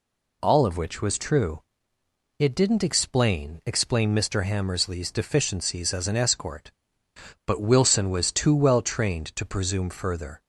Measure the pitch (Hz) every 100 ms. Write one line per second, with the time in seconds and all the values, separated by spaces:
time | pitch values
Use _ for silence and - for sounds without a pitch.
0 | _ _ _ _ - 143 117 85 80 -
1 | 104 - - 151 90 78 _ _ _ _
2 | _ _ _ _ 147 127 196 220 180 -
3 | - 127 117 85 73 82 - - - 120
4 | 107 107 104 107 98 104 95 92 - 90
5 | 87 - - - - 95 - 87 85 92
6 | 90 110 123 - 90 73 - _ _ _
7 | _ - - - - 107 107 131 127 -
8 | 98 92 85 - 151 147 139 123 - -
9 | 107 85 80 - 101 101 92 98 90 -
10 | 95 85 80 80